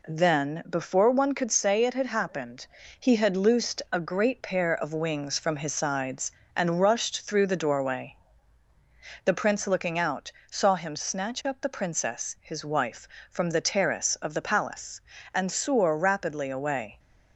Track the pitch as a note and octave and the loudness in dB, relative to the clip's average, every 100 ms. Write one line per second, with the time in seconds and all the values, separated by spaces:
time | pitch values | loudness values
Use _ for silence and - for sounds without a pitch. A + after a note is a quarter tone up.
0 | - D#3 F3+ D#3 C#3 D#3+ - E3+ - F#3 | -8 2 4 4 0 -6 -4 -4 2 6
1 | A3 B3+ C#4 C4+ A#3 - G3+ G#3 B3 B3+ | 6 6 2 0 0 0 2 4 2 0
2 | B3+ A3 F3+ - A#2+ B2 - - - - | -2 -2 -2 -6 -10 -12 -18 -20 -20 -2
3 | C4 A3 G#3+ F#3 G3+ A#3+ - - - F3 | 4 6 4 4 4 4 0 -8 -4 -4
4 | D#3 F#3 A3+ B3+ - F#3 E3+ D#3+ D3 D#3 | -2 0 0 0 -4 0 0 0 -2 -2
5 | D#3+ D3 C#3+ - E3 D3+ D3+ - D3+ C#3 | -2 -2 -4 -4 -2 -2 -4 -2 -2 -2
6 | C3 C3 - _ _ - F3 E3+ G3 A#3 | -4 -6 -10 _ _ -2 0 4 4 2
7 | - - - G#3 G3 F3+ D#3 C#3+ C3+ B2+ | -2 -6 -2 0 2 0 0 0 0 -4
8 | C3+ - _ _ _ _ _ _ _ _ | -8 -20 _ _ _ _ _ _ _ _
9 | - - - F3+ G#3+ G#3 - F#3 F3+ E3 | -20 -2 -2 2 0 0 0 0 0 0
10 | E3+ C3+ - - _ - G3+ F#3 D#3+ D3+ | 0 -2 -10 -18 _ 2 4 4 -2 -8
11 | - F#3 G3+ B3+ C#4 C4+ C4+ - F3+ D#3 | -6 -6 -6 -4 -6 -4 -6 -4 -4 -2
12 | A#2+ A#2+ - - - D#3 D3+ D3+ A#2+ - | -4 -6 -10 -12 -10 -10 -2 0 0 -6
13 | - - - - F3 D#3+ - G3 E3+ G2+ | -20 -20 -10 -4 0 0 0 0 0 0
14 | - - C#3 D#3+ - G#3 C3+ - - - | -2 -4 -4 -6 0 0 0 -8 -16 -18
15 | _ - - F#3 F#3 - - C4 F3 D#3 | _ -20 -6 -4 -2 -2 0 2 4 4
16 | F#3+ G3 E3 D3 C3+ C3 D3 C3+ G#2 - | 2 2 -2 -4 -6 -4 -2 -2 -4 -16
17 | _ _ _ | _ _ _